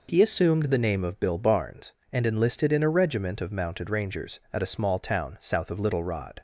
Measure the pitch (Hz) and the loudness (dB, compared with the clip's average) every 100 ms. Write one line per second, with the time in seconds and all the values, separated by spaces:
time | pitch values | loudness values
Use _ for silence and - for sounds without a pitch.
0 | - 170 220 - 175 160 147 127 117 98 | 2 4 4 4 4 4 2 2 2 2
1 | 87 - 95 85 110 101 65 - - _ | -2 0 -2 2 2 2 0 -12 -18 _
2 | _ 127 120 110 117 - 151 147 156 170 | _ -2 0 2 0 2 0 2 2 2
3 | 180 120 95 104 90 101 85 85 90 107 | 2 0 -2 -4 -4 -2 -4 -4 -4 -2
4 | 101 92 - - _ - 92 - 104 92 | -2 -6 -8 -12 _ -4 -4 -2 0 0
5 | - 101 69 - - 87 80 95 104 90 | 0 -4 -4 -10 -2 -2 -2 -2 0 0
6 | 87 80 65 - | -2 -6 -8 -14